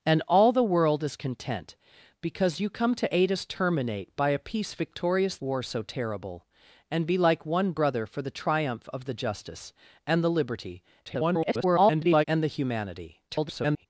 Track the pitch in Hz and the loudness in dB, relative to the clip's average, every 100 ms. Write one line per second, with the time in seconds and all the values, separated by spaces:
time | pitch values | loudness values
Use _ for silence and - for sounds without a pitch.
0 | - 160 - 185 226 247 226 175 160 151 | 4 2 4 6 6 6 4 4 4 2
1 | 151 - 135 123 - 104 - - _ - | -2 -4 -6 -4 -4 -6 -6 -20 _ -20
2 | - _ 170 - 185 147 202 - 233 247 | -20 _ -10 0 0 0 -6 0 0 0
3 | - 180 185 190 - - 180 165 120 101 | 0 2 2 0 -6 -2 0 2 0 -4
4 | 90 - 143 143 - 220 202 - 165 - | -6 -2 0 0 -2 -6 -6 -6 -8 -4
5 | 175 185 190 - 135 131 120 117 110 139 | -2 0 -2 -4 -4 -4 -4 -6 -6 -6
6 | 117 101 98 87 _ _ _ _ _ 165 | -4 -6 -8 -12 _ _ _ _ _ -4
7 | 165 185 170 165 156 175 196 156 147 127 | 0 2 4 2 -2 -2 -2 0 0 0
8 | 110 - 131 - - 156 147 113 - 131 | -6 -6 -8 -6 -2 0 -2 -4 -8 -10
9 | 131 117 120 104 - - - _ - _ | -8 -6 -4 -6 -10 -16 -18 _ -20 _
10 | - 170 165 170 123 113 95 90 _ _ | -2 0 2 0 -2 -6 -8 -14 _ _
11 | - 131 160 175 160 226 180 175 202 156 | -8 -2 0 2 0 0 2 4 4 4
12 | 170 156 151 160 156 - 131 113 101 87 | 4 4 4 0 0 -2 -2 -2 -6 -10
13 | 82 _ _ - 143 - 151 151 | -14 _ _ -6 -6 -2 -2 -2